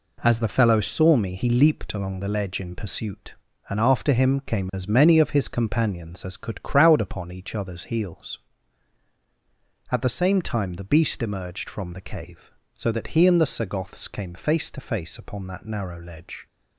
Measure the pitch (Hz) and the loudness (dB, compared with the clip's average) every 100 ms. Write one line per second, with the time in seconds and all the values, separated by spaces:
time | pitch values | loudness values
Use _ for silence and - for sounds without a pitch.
0 | _ - 120 117 110 - 117 110 98 - | _ -2 0 2 0 2 4 4 2 4
1 | 160 139 98 95 120 120 151 - - 101 | 4 4 2 -2 0 4 4 2 -6 -4
2 | 98 95 98 104 101 - 90 87 98 - | -4 -4 -2 -2 -2 -6 -6 -6 -2 -2
3 | 107 92 - - _ _ - 104 117 131 | -4 -8 -16 -20 _ _ -6 0 2 2
4 | - 120 131 135 - 104 92 95 92 113 | 2 2 2 2 0 -2 -2 -4 0 4
5 | 160 160 151 147 - - 113 117 113 87 | 6 6 4 2 0 -2 0 0 0 -2
6 | 82 87 92 - - - - 139 165 147 | -8 -8 -6 -6 -8 -8 0 4 6 4
7 | 101 98 87 90 - 110 95 85 - 117 | 2 -4 -6 -10 -6 -6 -6 -8 -4 -4
8 | 98 82 - - _ _ _ _ _ _ | -4 -8 -14 -16 _ _ _ _ _ _
9 | _ _ _ _ _ _ _ _ - 120 | _ _ _ _ _ _ _ _ -4 -2
10 | 123 - 185 196 - 117 95 87 95 151 | 0 0 2 2 0 -2 -2 -6 2 2
11 | 156 - 107 101 90 - - - 90 87 | 4 0 -2 -4 -6 -8 -8 -6 -8 -8
12 | - 98 85 87 - _ _ - 117 110 | -8 -8 -8 -16 -20 _ _ -4 -2 -2
13 | - 160 180 175 156 - 101 98 92 - | 0 4 6 6 2 0 -2 -4 -6 -4
14 | - - 92 87 - 156 - - - 107 | -4 -4 -8 -4 -2 0 -2 -6 -6 -6
15 | 82 - - 104 92 92 107 107 95 87 | -4 -8 -8 -8 -8 -10 -6 -6 -6 -8
16 | 85 80 80 - - _ _ | -12 -14 -14 -16 -16 _ _